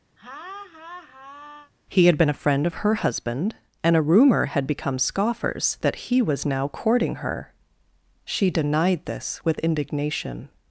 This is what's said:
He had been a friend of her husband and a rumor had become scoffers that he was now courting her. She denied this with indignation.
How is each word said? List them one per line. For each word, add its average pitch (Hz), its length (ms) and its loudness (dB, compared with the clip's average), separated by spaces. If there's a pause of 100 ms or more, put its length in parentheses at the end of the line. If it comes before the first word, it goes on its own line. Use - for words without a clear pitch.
(1900)
He 180 160 2
had 165 140 4
been 147 100 2
a - 140 -6
friend 143 240 0
of 170 80 -4
her 185 200 0
husband 139 600 -4 (280)
and 165 140 4
a 160 60 4
rumor 160 440 6
had 135 200 -2
become 135 320 -2
scoffers - 840 -2
that 147 140 0
he - 260 0
was 151 240 0
now 139 220 0
courting 208 500 2
her. - 340 -6 (760)
She - 260 0
denied 156 560 2
this - 380 -8
with 160 140 2
indignation. 143 920 -2 (220)